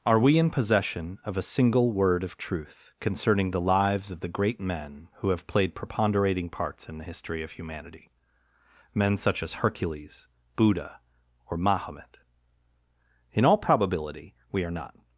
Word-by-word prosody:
Are 115 -1 +5
we 140 +7 +6
in 165 0 +4
possession 100 - 0
of 105 -3 -6
a 95 - 0
single 120 +2 +4
word 95 -3 +2
of 90 -1 -7
truth 80 -6 -8
concerning 100 -4 +1
the 95 -1 -1
lives 100 +2 +2
of 90 -4 -10
the 85 -1 -7
great 105 +4 -1
men 80 -4 -7
who 100 - -2
have 90 -1 -1
played 95 -3 0
preponderating 100 -4 0
parts - - -6
in 80 - -10
the 80 - -11
history 80 0 -6
of 80 - -10
humanity 80 0 -12 0.9
men 100 -1 +2
such - - +2
as - - -1
Hercules, 75 -3 -4 0.3
Buddha, 105 -5 +1 0.5
or 85 - -3
Mahomet? 95 +2 -2 1.1
In - - +3
all - - +8
probability 75 -4 0 0.2
we 95 - 0
are 85 - -5
not. 85 -2 -9
95 Hz, 160 wpm, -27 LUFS, 85-100 Hz, 1.1 s, all